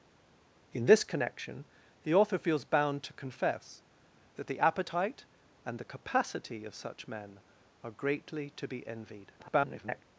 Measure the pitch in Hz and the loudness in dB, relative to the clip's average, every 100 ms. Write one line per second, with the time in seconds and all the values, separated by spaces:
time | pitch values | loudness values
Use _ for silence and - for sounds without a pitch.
0 | _ _ _ - _ - _ 131 123 214 | _ _ _ -20 _ -20 _ -2 8 8
1 | - 156 123 - - 127 - - - _ | 8 -2 -2 -4 -12 -12 -14 -20 -20 _
2 | 156 175 208 180 170 156 - 147 147 143 | 4 6 6 4 2 0 2 2 2 0
3 | - - 131 - 175 117 - - _ - | -6 -10 -10 0 0 0 -10 -20 _ -20
4 | - - - - - 135 151 190 180 170 | -20 -20 -18 -12 -8 2 2 2 -4 -2
5 | 202 - - _ _ - - 117 117 - | -2 -6 -20 _ _ -12 -8 -8 -10 -12
6 | - 254 - - - 113 107 - 117 - | 0 0 0 -6 -8 -10 -10 -10 -10 -10
7 | - 110 101 101 - - - _ 120 107 | -10 -8 -10 -16 -20 -20 -20 _ -14 -4
8 | 139 147 - 156 143 - 139 127 - 113 | -2 -2 -4 -8 -8 -8 -8 -8 -8 -12
9 | 110 104 101 - - 151 143 127 - - | -12 -16 -16 -20 2 2 2 -4 -8 -8
10 | - | -10